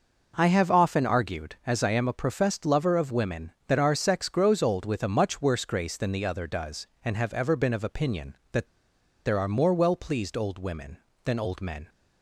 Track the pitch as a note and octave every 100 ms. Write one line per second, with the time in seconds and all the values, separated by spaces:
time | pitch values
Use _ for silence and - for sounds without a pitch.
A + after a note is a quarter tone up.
0 | _ _ _ - F3 F#3+ F3+ F3+ F3 D#3
1 | B2+ B2 A2 E2+ D#2 - - A#2+ G#2+ A2+
2 | B2 - C3+ - G3 - D#3 C#3+ F3 E3+
3 | C#3+ A#2+ G2+ E2+ E2 _ - C3+ D3 D3+
4 | - F3+ - F3 G3+ G#3+ C3 F#2 G#2 G#2+
5 | G#2 A2 G3 - C#3 B2 - F#2+ E2+ -
6 | G2+ G2 G2 F2 E2+ F2+ D#2 D2+ - _
7 | A#2 G#2 A#2 A2+ C3 D3+ C3 A2+ G#2+ -
8 | D3+ F2+ C#2 - _ - - _ _ _
9 | _ _ - G#2 G2 G#2 E3+ F3 E3+ F3+
10 | - C#3 F#2+ A#2+ G#2 F#2 F#2 E2 - E2+
11 | _ _ - A#2 G#2+ F#2 F#2 D2+ D#2 _
12 | _ _